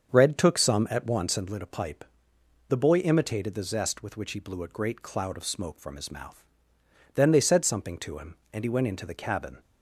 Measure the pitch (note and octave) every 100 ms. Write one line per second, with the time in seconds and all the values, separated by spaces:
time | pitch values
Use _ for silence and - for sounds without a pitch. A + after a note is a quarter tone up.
0 | _ B2+ C#3+ D3+ F3 - - G#2+ G#2+ A#2
1 | A2+ A#2 F2 - F#2 G#2 G2 - E2+ -
2 | - _ _ _ _ _ _ B2+ C#3+ F3
3 | G#3 E3 - A2 G2+ G#2 F2+ A2 F#2 -
4 | G#2 - G2+ G2+ G2 F#2 E2+ - A2 A#2
5 | - - F#2+ - - - E2+ - - C#2+
6 | - - C#2+ - _ _ _ _ _ _
7 | _ - D3 D#3 - F3 - G#2+ - E2
8 | - C#2+ D#2 - _ G#2+ A#2 B2 B2 F#2
9 | F2+ D#2+ - G2 C#2 B1+ _ _